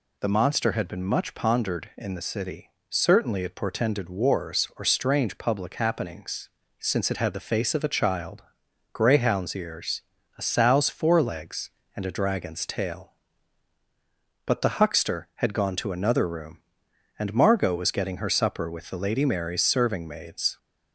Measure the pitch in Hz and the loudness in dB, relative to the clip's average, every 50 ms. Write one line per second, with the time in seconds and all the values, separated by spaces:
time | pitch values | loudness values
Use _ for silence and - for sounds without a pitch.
0 | _ _ _ _ - 101 101 107 117 143 - - - 113 - 117 98 90 104 92 | _ _ _ _ -2 2 4 4 4 4 2 2 0 2 0 0 -2 -2 -4 -4
1 | 92 95 117 160 - - - - - 113 117 123 110 98 90 82 - - _ - | -2 0 0 0 -2 -4 -8 0 2 2 2 2 2 0 -2 -4 -6 -10 _ -10
2 | 117 101 92 87 - - - 101 95 92 80 87 - _ _ _ _ _ - - | -8 -6 -6 -6 -6 -6 -6 -6 -6 -6 -8 -10 -14 _ _ _ _ _ -4 0
3 | - - 180 226 202 135 104 95 92 87 _ - 110 95 - - 120 110 104 101 | 4 6 6 6 4 2 -2 0 -2 -4 _ -4 -4 -4 0 0 0 0 0 -2
4 | 90 90 90 95 117 139 127 87 87 82 78 - - - _ - 98 - - - | -4 -4 -2 2 4 4 4 2 0 -2 -4 -4 -4 -4 _ -4 -2 -2 -2 0
5 | - 131 139 147 127 110 - _ - 120 110 101 90 87 - - 117 113 - - | 2 2 2 2 2 0 -2 _ -2 0 0 0 -4 -10 -4 -2 0 0 0 -2
6 | 104 87 85 101 98 - - - - _ _ _ _ _ _ _ - - - 120 | -6 -6 -8 -12 -10 -10 -10 -10 -12 _ _ _ _ _ _ _ -6 -2 0 0
7 | - - 120 - 117 104 90 98 - - 113 110 117 - - 147 139 - - - | 0 0 0 0 0 0 -2 -4 -4 -2 0 0 0 0 -2 -2 -2 -2 0 2
8 | - 98 92 87 82 85 - - - _ _ _ _ _ _ _ _ _ _ - | 2 2 2 0 -4 -8 -12 -14 -18 _ _ _ _ _ _ _ _ _ _ 4
9 | 113 120 139 139 120 123 101 98 90 85 - 98 87 85 80 82 - - - - | 6 6 6 6 6 2 2 2 -2 -4 -6 -8 -8 -8 -10 -10 -8 -8 -8 -8
10 | _ _ _ _ _ _ _ - - - - - 117 120 131 143 139 - - - | _ _ _ _ _ _ _ -8 -6 -2 2 4 6 6 6 4 2 0 -4 0
11 | - 160 175 170 135 113 82 80 78 - - - - - _ _ _ _ _ - | 2 4 4 4 4 2 -4 -8 -10 -10 -12 -12 -12 -12 _ _ _ _ _ -6
12 | 92 92 - - 98 98 95 95 87 82 80 - - - - - 101 87 85 90 | -6 -4 -2 0 0 0 0 -2 -4 -8 -8 -8 -8 -6 -4 -4 -2 -4 -4 -8
13 | 95 _ _ _ _ _ _ _ _ _ _ _ _ _ _ _ _ _ _ _ | -12 _ _ _ _ _ _ _ _ _ _ _ _ _ _ _ _ _ _ _
14 | _ _ _ _ _ _ _ _ _ - 123 - - 117 - - 220 - - - | _ _ _ _ _ _ _ _ _ -2 0 2 2 -2 4 2 2 2 4 0
15 | - - 90 82 - _ _ - - 110 104 113 101 98 95 90 - 104 90 87 | 0 0 -4 -4 -6 _ _ -2 -2 0 0 0 0 0 -2 -4 -4 -4 -2 0
16 | 98 110 123 135 104 87 85 80 78 78 85 _ _ _ _ _ _ _ _ _ | 0 2 2 2 0 0 -2 -6 -8 -10 -14 _ _ _ _ _ _ _ _ _
17 | _ _ _ - 107 98 104 117 143 202 233 185 - 95 90 85 90 - - 101 | _ _ _ -6 -6 -2 2 4 6 6 6 4 2 0 0 0 -2 -2 0 0
18 | 92 95 92 85 110 95 - - 123 101 - - 85 82 82 82 82 - - 87 | -2 -2 -4 -4 -4 -2 0 0 0 0 0 -2 -6 -4 -6 -8 -8 -8 -6 -4
19 | 95 101 113 127 147 139 101 87 85 85 87 90 - - - 131 123 117 107 87 | -2 -2 0 0 2 0 0 0 -2 -2 -2 -2 -2 0 2 2 0 0 0 -4
20 | 82 80 76 80 80 82 - - - - - _ _ _ _ _ _ _ | -6 -8 -10 -10 -12 -12 -10 -4 -4 -4 -4 _ _ _ _ _ _ _